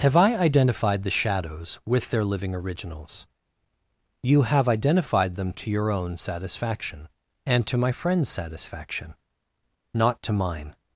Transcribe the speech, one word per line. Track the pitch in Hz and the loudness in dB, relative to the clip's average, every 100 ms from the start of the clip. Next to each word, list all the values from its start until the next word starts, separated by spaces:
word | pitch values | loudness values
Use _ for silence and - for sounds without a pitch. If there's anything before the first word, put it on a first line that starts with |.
"Have | 143 | 6
I | 151 202 | 6 4
identified | 226 170 139 131 113 107 101 | 4 4 4 4 2 0 0
the | 98 | 0
shadows | - 110 98 82 78 82 - | -2 0 -2 -4 -8 -10 -10
with | - 120 - | 0 -2 0
their | 117 | -2
living | 104 98 95 | 0 -2 -2
originals?" | 92 92 87 87 78 76 - - _ _ _ _ _ _ _ _ _ | -4 -6 -8 -8 -10 -12 -14 -16 _ _ _ _ _ _ _ _ _
"You | 123 147 | 4 4
have | 113 147 123 | 6 2 2
identified | 110 131 175 147 101 95 | 2 2 2 2 0 0
them | 90 92 | -2 -4
to | - - | -4 -2
your | 104 107 | 0 0
own | 98 90 87 | 0 -2 -4
satisfaction, | - 87 92 - 117 110 - 73 78 _ _ _ | -4 -4 -6 -4 -4 -4 -6 -12 -18 _ _ _
and | - 123 113 | 0 0 2
to | 123 | 0
my | 123 | 0
friend's | 127 175 185 143 | 0 0 0 0
satisfaction. | - 85 80 - 80 76 - 78 - _ _ _ _ _ _ _ | -2 -4 -8 -8 -10 -8 -10 -10 -18 _ _ _ _ _ _ _
Not | 113 113 120 | 2 2 2
to | - | -2
mine." | 104 92 78 73 - _ | 0 0 -4 -10 -16 _